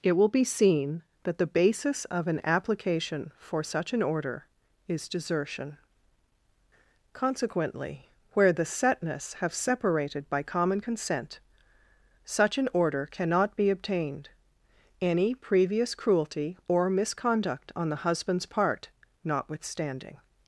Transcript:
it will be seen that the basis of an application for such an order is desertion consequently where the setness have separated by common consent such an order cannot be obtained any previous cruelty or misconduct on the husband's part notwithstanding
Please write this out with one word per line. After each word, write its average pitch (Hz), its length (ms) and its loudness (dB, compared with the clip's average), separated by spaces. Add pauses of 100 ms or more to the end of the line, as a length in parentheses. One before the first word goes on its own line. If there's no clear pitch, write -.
it 175 140 4
will 208 120 6
be 262 140 4
seen 165 600 2 (200)
that 170 140 -4
the 180 80 2
basis 214 600 2
of 175 220 -4
an 160 160 -2
application 165 920 -2
for - 240 -6
such 156 320 -4
an 233 80 0
order 147 440 -4 (420)
is 165 200 -4
desertion 151 680 -6 (1400)
consequently 160 960 -4 (240)
where 196 180 6
the 165 120 0
setness 160 720 -2
have 175 180 -4
separated 160 760 -2
by 143 140 -2
common 180 400 0
consent 196 600 -4 (840)
such - 340 2
an 269 140 0
order 151 340 2
cannot 185 500 0
be 202 140 4
obtained 165 580 -4 (720)
any 180 340 2
previous 208 640 2
cruelty 160 600 0 (120)
or 180 200 2
misconduct 196 840 0
on 170 140 -2
the 151 160 -4
husband's 175 420 0
part 175 440 -2 (340)
notwithstanding 143 960 -6 (280)